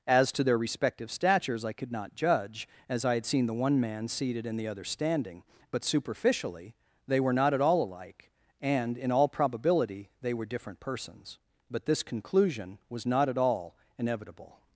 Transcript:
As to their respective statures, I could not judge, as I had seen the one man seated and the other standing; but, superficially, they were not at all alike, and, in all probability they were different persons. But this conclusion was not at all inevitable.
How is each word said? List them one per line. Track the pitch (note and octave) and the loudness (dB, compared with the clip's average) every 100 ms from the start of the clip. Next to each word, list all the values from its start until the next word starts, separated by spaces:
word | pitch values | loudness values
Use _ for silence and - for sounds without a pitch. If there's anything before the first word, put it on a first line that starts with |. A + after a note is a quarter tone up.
| - | 4
As | B2+ C3+ | 4 4
to | - | 2
their | C3 A#2 | 2 2
respective | A2+ - C3+ - A2+ | 0 0 -2 -2 -12
statures, | - F3+ F#3+ - A2+ | -2 2 2 0 -4
I | A2 | -6
could | - B2+ | -6 -6
not | A2+ G2+ | -6 -8
judge, | - D#3+ C#3 G#2 A2 - - - | -2 2 2 0 -12 -14 -18 -6
as | A#2+ | -2
I | B2+ | 0
had | A#2+ | 0
seen | A2 C#3 | 0 0
the | A#2 | 0
one | A2+ C3 C#3 | 0 2 2
man | A#2 A2 A2+ | 2 -2 -6
seated | - C3 A#2 | -4 -4 -4
and | A#2 A2+ | -4 -4
the | A2 | -4
other | G2 | -6
standing; | F#2 - D#3 D#3+ G#2 F2 _ _ _ | -10 -4 0 0 -2 -10 _ _ _
but, | B2 | -4
superficially, | - D3+ C3 A2 - B3+ A2+ E2+ F#2+ _ _ _ - | 0 -2 -2 0 2 2 -4 -8 -16 _ _ _ -2
they | C3+ | 2
were | C3 | 4
not | B2+ C#3 | 4 4
at | C#3 | 4
all | C#3+ F3 | 4 4
alike, | G#2+ F2+ F#2 - _ _ _ _ | 0 -6 -14 -18 _ _ _ _
and, | C#3 C#3 A#2+ B2 | -2 0 0 -2
in | B2+ | 2
all | B2+ C#3+ | 4 4
probability | - C#3+ A#2 C#3+ F3 A2 G2 G2 _ | 4 0 2 2 4 2 -4 -12 _
they | B2 | -4
were | A#2+ A2 | -4 -4
different | A#2+ - F#2 | -6 -8 -10
persons. | - B2+ - F2+ F#2 - _ _ _ | -8 -8 -10 -16 -20 -20 _ _ _
But | A#2+ | -6
this | - D#3 | 0 -2
conclusion | - A#2 - F#3+ G3 A#2 F#2 G2 _ | -2 -6 2 4 4 0 -10 -14 _
was | A#2+ | -6
not | A#2+ B2+ C#3 | 0 2 2
at | B2 | 2
all | B2+ G#2 E2+ _ _ - | 2 2 -4 _ _ -6
inevitable. | A#2+ A2+ F#2+ F2+ - - _ | -4 -4 -8 -16 -20 -20 _